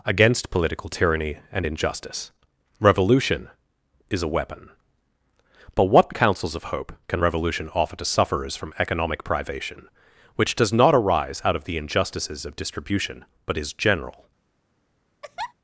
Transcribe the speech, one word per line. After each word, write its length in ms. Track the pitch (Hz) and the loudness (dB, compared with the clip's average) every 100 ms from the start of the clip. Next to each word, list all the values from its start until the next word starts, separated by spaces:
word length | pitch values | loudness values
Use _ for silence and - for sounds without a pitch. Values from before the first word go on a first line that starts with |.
Against 460 | - 95 110 123 - | -2 4 4 4 -2
political 400 | 92 80 - - | 0 0 -2 -10
tyranny 480 | - 87 78 78 73 _ | 0 2 2 -2 -8 _
and 160 | 101 | -6
injustice 640 | 82 78 78 - - - - _ _ _ _ _ | -4 -2 -4 -4 -12 -12 -14 _ _ _ _ _
Revolution 720 | 104 98 92 131 - 71 - _ _ _ _ _ _ | 4 6 4 4 2 -4 -4 _ _ _ _ _ _
is 140 | 98 | -4
a 60 | 80 | 0
weapon. 400 | 78 67 80 - _ _ _ _ _ _ _ _ _ - | -2 -4 -12 -18 _ _ _ _ _ _ _ _ _ -6
But 100 | - | 0
what 300 | 95 135 - | 6 6 6
counsels 400 | - 110 95 85 | 2 2 2 -4
of 100 | 80 | -6
hope 280 | - 69 67 - - | -6 -8 -8 -14 -6
can 140 | 87 | 0
Revolution 500 | 85 82 85 - 80 - | 0 0 -2 -4 -6 -2
offer 200 | 80 - | -4 -4
to 80 | 85 | -2
sufferers 500 | - 98 78 69 - | 0 0 0 -6 -10
from 180 | 80 - | -12 -6
economic 420 | 87 85 82 78 | -4 -2 -4 -4
privation, 640 | - 76 - 67 - - - _ _ _ _ - | -4 -4 -4 -10 -10 -14 -20 _ _ _ _ -2
which 200 | 110 - | -2 2
does 180 | 110 | 2
not 220 | 113 139 143 | 6 6 6
arise 460 | 98 82 67 73 | 4 0 0 -2
out 120 | 104 85 | -2 -2
of 100 | 82 | -4
the 120 | 80 | -6
injustices 680 | 76 98 90 87 - 73 | -2 -2 0 -4 -8 -8
of 120 | 76 - | -10 -8
distribution 680 | 80 - 73 98 - 64 - _ - | -8 -8 -4 -4 -4 -10 -20 _ -6
but 120 | 80 | -6
is 140 | 76 | -6
general? 540 | - 107 90 62 - _ _ _ _ _ _ _ _ _ _ 587 - 960 _ | 0 0 0 -4 -14 _ _ _ _ _ _ _ _ _ _ -18 -10 -10 _